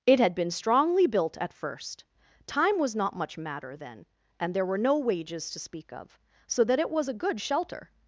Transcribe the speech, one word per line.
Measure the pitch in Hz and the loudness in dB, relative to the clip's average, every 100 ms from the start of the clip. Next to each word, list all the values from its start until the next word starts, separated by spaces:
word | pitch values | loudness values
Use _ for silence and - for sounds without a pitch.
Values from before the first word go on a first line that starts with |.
It | - 262 | 6 6
had | 196 | 6
been | 175 170 | 2 -4
strongly | 170 226 247 320 359 339 | -2 2 2 4 4 4
built | 202 165 - | 2 -2 -4
at | 175 | -8
first; | - 151 123 - - _ _ _ _ - | -6 -10 -10 -14 -16 _ _ _ _ -6
time | 277 359 403 | 0 2 2
was | 277 | 0
not | 214 196 | 0 -4
much | 185 156 - | -4 -6 -6
matter | 160 143 131 151 | -8 -8 -10 -14
then, | 139 113 - _ _ _ | -14 -16 -20 _ _ _
and | - | -2
there | 185 | 0
were | 185 190 | 0 0
no | 247 302 | 2 2
wages | 240 180 160 165 - | 2 -2 -4 -8 -10
to | - | -12
speak | - 160 - | -12 -14 -14
of, | - - _ _ _ _ | -16 -16 _ _ _ _
so | - | 2
that | 214 262 | 4 4
it | 330 | 2
was | 311 269 | 0 -2
a | |
good | 208 381 220 | -2 -4 -4
shelter. | - 294 - - - _ | -2 -2 -2 -10 -14 _